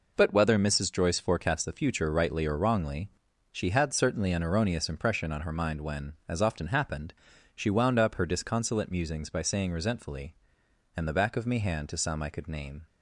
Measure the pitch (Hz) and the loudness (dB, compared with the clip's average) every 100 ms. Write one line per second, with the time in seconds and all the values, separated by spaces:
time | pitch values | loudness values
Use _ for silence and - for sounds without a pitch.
0 | _ - 101 101 104 107 101 - 92 - | _ 2 6 8 6 6 6 2 0 2
1 | 90 87 - 87 - 78 - - 143 - | 2 4 2 2 2 0 -2 -2 -2 0
2 | 80 78 82 80 76 76 104 110 76 71 | 0 2 2 2 0 2 2 2 -2 -4
3 | 98 _ _ _ _ - 90 117 147 - | -8 _ _ _ _ -4 0 2 2 2
4 | 127 - 95 87 82 104 104 82 - 80 | 0 2 0 0 2 2 2 0 -4 -2
5 | - - 80 73 78 80 80 76 76 73 | -2 -2 -4 -6 -6 -4 -4 -4 -6 -6
6 | 71 76 - 82 107 - - 139 - 73 | -10 -12 -8 -2 -2 -2 -4 -2 -2 -8
7 | 80 - - - _ - 110 101 127 120 | -10 -16 -20 -20 _ -4 0 2 2 4
8 | 110 - 87 90 - 117 117 110 - 90 | 2 0 -2 -2 -2 -2 0 -2 -2 -4
9 | 78 78 76 87 - 101 92 85 95 120 | -2 -4 -4 -4 -2 -2 -2 -2 -4 -4
10 | - 69 69 _ _ _ _ _ _ - | -8 -10 -12 _ _ _ _ _ _ -6
11 | 80 76 107 - 113 123 104 78 73 82 | -2 0 0 -2 -2 0 0 -2 -4 -4
12 | - 78 73 - 76 78 69 73 80 _ | -4 -2 -4 -6 -8 -8 -8 -12 -16 _